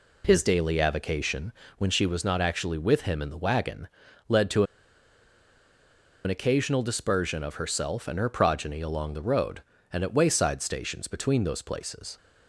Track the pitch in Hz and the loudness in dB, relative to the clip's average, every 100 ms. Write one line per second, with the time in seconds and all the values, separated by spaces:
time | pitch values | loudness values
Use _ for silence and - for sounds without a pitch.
0 | _ _ - 92 - 87 80 80 76 76 | _ _ 4 4 6 2 2 4 2 2
1 | - 78 - - 87 - - _ 98 - | -2 -2 -2 -4 -8 -12 -20 _ 0 2
2 | 98 87 101 90 87 85 90 80 85 151 | 2 2 0 2 2 0 -4 -2 2 2
3 | - 78 73 80 90 123 - 52 - _ | 2 -2 -4 -4 0 0 -2 -8 -16 _
4 | - - - 110 104 110 101 _ _ _ | -20 -20 2 2 4 2 2 _ _ _
5 | _ _ _ _ _ _ _ _ _ _ | _ _ _ _ _ _ _ _ _ _
6 | _ _ 95 95 127 139 135 135 117 - | _ _ -4 0 2 2 2 -2 0 -4
7 | - 95 87 80 73 - 80 - 73 110 | 0 0 0 -4 -6 -6 -6 -4 -2 -4
8 | - 87 120 - 90 78 76 76 80 78 | -4 -4 -4 2 2 2 -4 -6 -4 -4
9 | 76 76 85 131 58 50 - _ _ 90 | -4 -4 0 0 0 -6 -18 _ _ -4
10 | 92 131 165 - 80 71 - 67 60 - | 0 2 4 4 0 0 -6 -6 -6 -10
11 | - - - 135 90 64 - - - - | -10 -6 0 0 0 -4 -6 -8 -8 -12
12 | - - _ _ | -16 -16 _ _